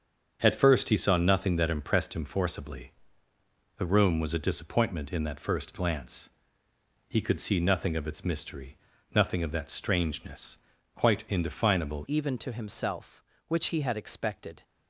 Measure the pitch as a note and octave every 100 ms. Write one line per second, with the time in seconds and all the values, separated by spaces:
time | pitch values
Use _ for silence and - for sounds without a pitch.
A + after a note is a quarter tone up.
0 | _ _ _ _ A2 - C#3 B2+ - G#2
1 | - F2+ F2 F#2+ F#2+ E2+ D#2+ D#2 - F#2+
2 | - - D2+ G2 F2 - D2 C2+ - _
3 | - _ _ _ _ _ _ _ F2 G2+
4 | G2 D#2+ D#2+ D#2+ E2+ - - - A2+ F2
5 | D2 E2+ D#2 C#2+ - E2+ - - F2 D2+
6 | C2 - - _ _ _ _ _ _ _
7 | _ A2+ G#2 F#2 - F#2+ F2 F#2 F#2 D#2+
8 | D2+ - F2+ D#2+ - C#2+ C2+ - _ _
9 | _ A2 G2 F2+ D#2+ D#2 - - - F2+
10 | E2 D2 - D2 - - _ _ _ -
11 | A#2+ G#2 - F#2+ E2+ - A2 F#2 D2 D2+
12 | D2+ D3+ C#3+ B2+ C3+ A2+ G#2+ - G#2+ F2+
13 | - - _ _ _ E3 - D#3+ C#3 G#2+
14 | - - A2 G#2 F2+ E2+ _ _